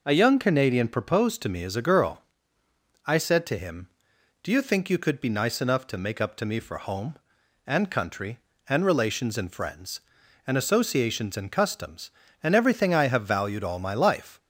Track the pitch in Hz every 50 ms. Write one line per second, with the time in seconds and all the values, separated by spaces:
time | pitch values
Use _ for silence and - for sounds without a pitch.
0 | _ 143 143 160 214 254 277 254 - 208 165 139 139 131 123 123 117 113 - 123
1 | 101 - 160 196 240 233 - - - 107 92 87 87 92 95 120 120 165 185 185
2 | 120 82 - - _ _ _ _ _ _ _ _ _ _ _ _ _ _ _ _
3 | _ - 151 160 - - 170 170 165 - 123 90 92 90 85 87 90 - _ _
4 | _ _ _ _ _ _ _ _ - 175 220 277 277 - 208 190 185 - 185 175
5 | - 160 151 - - 120 107 104 110 120 - - 135 123 131 131 - - - 92
6 | 92 104 110 - 107 107 - - - 107 107 113 - - 80 73 - - 98 95
7 | 104 151 156 _ _ _ _ _ _ _ _ _ _ - 135 170 208 190 - 123
8 | 90 87 - - 98 101 120 _ _ _ _ _ _ - 135 151 190 190 170 135
9 | 110 110 - - 127 117 101 117 95 87 - - 92 78 73 80 92 - - -
10 | _ _ _ _ _ _ _ _ _ - 131 135 - - 202 226 233 - - 139
11 | 120 113 - - 113 101 - 107 98 98 - - 104 190 - - - 76 80 85
12 | - - _ _ _ _ _ _ - 156 185 226 233 262 226 - 202 185 175 156
13 | 143 127 127 120 104 98 107 98 101 104 101 104 101 87 87 90 95 95 101 117
14 | 175 208 - - - - - _ _